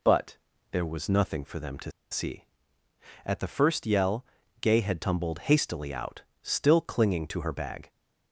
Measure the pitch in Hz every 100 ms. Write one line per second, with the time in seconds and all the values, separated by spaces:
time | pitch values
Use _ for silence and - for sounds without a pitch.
0 | 113 90 - - _ _ _ 90 85 80
1 | - 98 95 73 71 82 73 67 - -
2 | _ - 76 - _ _ _ _ _ _
3 | - - - 98 92 - 151 - 110 101
4 | 95 113 _ _ _ _ 110 113 104 85
5 | 104 90 82 78 - 151 - 73 73 67
6 | - - _ _ - - 139 165 - -
7 | 107 87 78 87 80 76 69 50 - _
8 | _ _ _